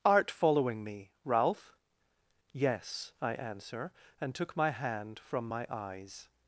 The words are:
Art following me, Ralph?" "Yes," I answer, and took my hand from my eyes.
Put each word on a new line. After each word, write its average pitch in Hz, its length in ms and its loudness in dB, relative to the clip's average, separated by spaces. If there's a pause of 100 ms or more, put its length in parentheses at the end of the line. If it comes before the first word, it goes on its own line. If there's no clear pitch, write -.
Art 202 280 6
following 127 520 4
me, 104 280 -12 (120)
Ralph?" 131 520 2 (760)
"Yes," 127 580 -2 (100)
I 120 140 -2
answer, 117 560 -10 (280)
and 131 140 -6
took - 240 -6
my 156 140 2
hand 110 480 -6
from 120 300 -4
my 117 220 -6
eyes. 98 600 -10 (180)